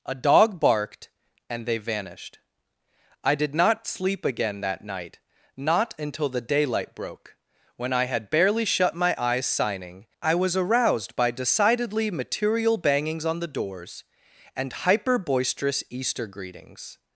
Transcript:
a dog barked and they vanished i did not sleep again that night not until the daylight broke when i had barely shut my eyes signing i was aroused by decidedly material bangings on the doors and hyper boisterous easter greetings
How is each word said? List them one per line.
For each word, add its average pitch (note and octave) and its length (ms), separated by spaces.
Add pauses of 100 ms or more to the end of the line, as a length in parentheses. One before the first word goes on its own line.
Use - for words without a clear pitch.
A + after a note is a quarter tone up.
a C3 100
dog D#3+ 440
barked A2 500 (380)
and A#2+ 200
they A#2 100
vanished G#2 640 (840)
i C#3+ 120
did C#3+ 180
not F3 320
sleep F#3+ 400
again A2+ 360
that F#2+ 220
night F#2 360 (360)
not D#3+ 440
until D3+ 280
the B2 140
daylight A#2+ 540
broke F#2 400 (400)
when B2+ 180
i B2+ 120
had A#2+ 260
barely G#3 340
shut - 300
my F3 220
eyes B2 280
signing F#2+ 640 (160)
i D#3+ 120
was F3+ 220
aroused F#3 580
by B2 140
decidedly G#3+ 800
material A3 680
bangings D#3 480
on E3 120
the E3+ 80
doors G2 560 (520)
and C3 180
hyper A3 460
boisterous C#3 720
easter B2+ 340
greetings F#2 720 (180)